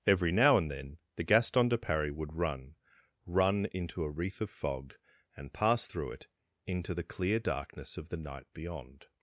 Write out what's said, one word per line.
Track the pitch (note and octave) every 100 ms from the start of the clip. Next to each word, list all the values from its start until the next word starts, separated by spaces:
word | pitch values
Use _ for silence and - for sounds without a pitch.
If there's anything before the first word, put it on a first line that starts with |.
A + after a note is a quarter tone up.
Every | - F#2+ E2+
now | F#2 C#3 A#2
and | D#2
then | C#2 C#2 D#2+ _
the | -
Gaston | E2 G#2+ B2 C3 A#2+
de | A#2+
Paris | - D#2 D2
would | D2 D#2
run | D#2+ E2 C2+ C2 - _ _ _ _ -
run | F2+ F#2+ G2+ G2
into | F#2 E2+ -
a | D#2
wreath | D2+ F#2 -
of | G#2+
fog | - D2 C2+ C2+ - _ _ _ -
and | C#2
pass | - G#2+ A#2
through | - F2 C#2
it | A#1 - _ _ _ -
into | F2+ F2
the | F2
clear | E2 - F#2 A2
darkness | - C#2 C#2 - C#2 -
of | D#2+
the | E2+
night | D2+ C#2 B1+
beyond. | D#2 E2 E2 B1+ C#2+ - _